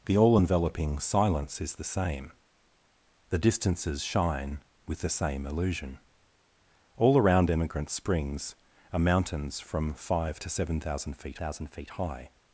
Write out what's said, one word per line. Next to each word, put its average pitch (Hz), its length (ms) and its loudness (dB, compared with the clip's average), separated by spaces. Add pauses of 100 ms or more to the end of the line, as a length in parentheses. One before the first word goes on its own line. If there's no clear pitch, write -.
The 98 120 2
all 113 200 8
enveloping 85 640 2
silence 87 640 0
is 78 140 -8
the 80 100 -12
same. 80 480 -6 (960)
The 90 80 0
distances 82 640 0
shine 71 580 -2 (260)
with 82 140 -6
the 87 80 -4
same 71 360 -4
illusion. 76 540 -4 (1000)
All 131 200 6
around 92 340 6
Emigrant 80 400 -2
Springs 71 640 -4 (380)
are 90 60 -2
mountains 85 600 0
from 78 320 -4
five 82 460 -4
to - 100 -10
seven 80 320 -4
thousand 73 340 -6
feet - 240 -12
thousand 78 320 -8
feet - 220 -14
high. 78 400 -8 (240)